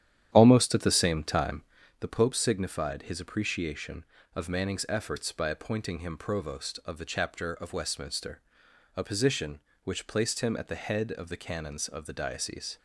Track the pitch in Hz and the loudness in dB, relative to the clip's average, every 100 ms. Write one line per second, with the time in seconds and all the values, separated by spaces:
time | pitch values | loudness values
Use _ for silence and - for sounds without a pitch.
0 | _ _ _ 110 117 127 - 113 - - | _ _ _ 12 12 12 8 2 4 4
1 | 90 80 73 85 73 76 - _ - _ | 2 0 0 0 0 -6 -14 _ -20 _
2 | 90 - 120 - - 98 92 - 76 76 | -8 2 2 2 0 0 -2 -4 -4 -6
3 | - 85 87 110 104 - 82 76 - 80 | -8 -10 -4 -4 -2 -2 -4 -6 -10 -12
4 | - - _ - 87 90 95 98 - 107 | -14 -20 _ -8 -4 -2 -2 -2 -4 -4
5 | - 71 - - 78 78 - 110 101 85 | -4 -6 -6 -4 -4 -4 -4 -4 -4 -6
6 | 85 78 - 101 76 69 - - - 82 | -6 -8 -4 -2 -4 -8 -10 -10 -12 -10
7 | 82 - 87 - 85 85 85 90 76 - | -6 -2 -4 -4 -6 -6 -6 -6 -4 -6
8 | 67 - - - _ _ - - _ - | -6 -8 -8 -12 _ _ -20 -20 _ -8
9 | 92 101 135 135 76 73 _ _ - 92 | -6 0 0 0 -6 -10 _ _ -8 -6
10 | - 107 113 - 120 110 - - - 107 | -4 -2 0 0 -2 -2 -6 -8 -2 -2
11 | 113 - 85 87 - 82 78 73 - 73 | -2 -6 -8 -10 -6 -6 -6 -8 -8 -8
12 | 78 73 69 62 - - - - | -10 -6 -6 -6 -8 -8 -10 -10